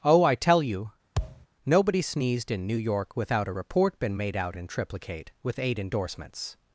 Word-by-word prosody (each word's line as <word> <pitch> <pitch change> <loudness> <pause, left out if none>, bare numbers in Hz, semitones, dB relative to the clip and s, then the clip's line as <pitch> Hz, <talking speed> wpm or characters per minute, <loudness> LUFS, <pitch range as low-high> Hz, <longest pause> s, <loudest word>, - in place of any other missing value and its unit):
Oh, 160 +4 +8
I 155 - +7
tell 170 +5 +6
you, 105 -4 -5 0.7
nobody 190 +5 +5
sneezed 125 -7 -1
in 95 -4 -3
New 115 - 0
York 105 -3 -2
without 110 -3 0
a 95 - -4
report 185 - +1
been 100 -1 -2
made 100 0 -3
out 90 -2 -3
in 90 -1 -10
triplicate, 80 -2 -7
with 125 -2 -3
eight 125 -3 0
endorsements. 95 -2 -5
115 Hz, 180 wpm, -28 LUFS, 100-150 Hz, 0.7 s, Oh